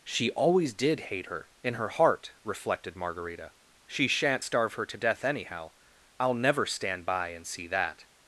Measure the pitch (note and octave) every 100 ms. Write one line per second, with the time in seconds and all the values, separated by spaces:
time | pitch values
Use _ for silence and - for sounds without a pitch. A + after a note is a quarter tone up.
0 | - - A2+ - D3 F#3 D3+ G#2 C3+ D#3
1 | - F#2+ - F2 - _ B2+ A#2 G#2+ -
2 | D#3 F#2+ - - A2 F#2+ A2+ F2+ F#2 F2+
3 | F2 E2+ E2+ E2+ D#2+ _ _ _ - -
4 | C3 - D3 C3 - B2 A2 - G#2+ G#2
5 | A#2 G#2+ B2+ C#3+ F2 E2+ D#2+ _ - -
6 | _ _ B2+ A#2+ B2+ C#3 G#2 - G2 F2+
7 | E2+ F#2 F2 E2+ E2 - E2+ F#2+ E2+ D#2
8 | - _